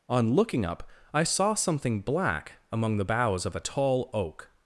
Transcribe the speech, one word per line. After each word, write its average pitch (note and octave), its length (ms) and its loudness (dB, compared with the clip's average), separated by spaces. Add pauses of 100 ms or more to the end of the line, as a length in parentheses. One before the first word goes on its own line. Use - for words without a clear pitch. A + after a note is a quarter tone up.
"On A#2 240 2
looking E3 320 2
up, - 240 -6 (240)
I D3+ 100 2
saw G3 300 2
something C#3 480 0
black B2+ 520 -2 (180)
among A2 260 0
the G2+ 80 0
boughs G#2+ 420 0
of F2+ 100 -4
a F#2 60 -4
tall C3 540 0
oak. F#2 380 -6 (140)